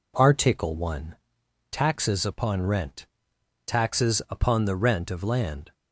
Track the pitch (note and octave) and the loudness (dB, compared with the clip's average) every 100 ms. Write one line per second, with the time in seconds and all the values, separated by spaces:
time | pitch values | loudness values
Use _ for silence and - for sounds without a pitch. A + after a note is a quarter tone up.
0 | _ - C3+ C#3+ C3 - E2 D#2+ E2 D2+ | _ 4 4 6 2 2 -2 -2 -4 -4
1 | D#2 - _ _ _ _ _ - D3+ D3+ | -8 -14 _ _ _ _ _ -2 -2 0
2 | - G2 G#2 - A2+ F#2+ F#2 G2+ D2+ - | -2 0 -2 -4 -2 0 0 0 -2 -10
3 | - _ _ _ _ _ - A#2+ A2+ - | -20 _ _ _ _ _ -4 0 0 0
4 | A#2+ G#2 - - - A2+ G#2 F#2 A#2 F#2+ | 0 0 -4 0 2 4 2 2 2 0
5 | F2 F2+ G2+ B2 F#2 D2 D#2 _ _ | -2 -4 -2 -2 -2 -6 -12 _ _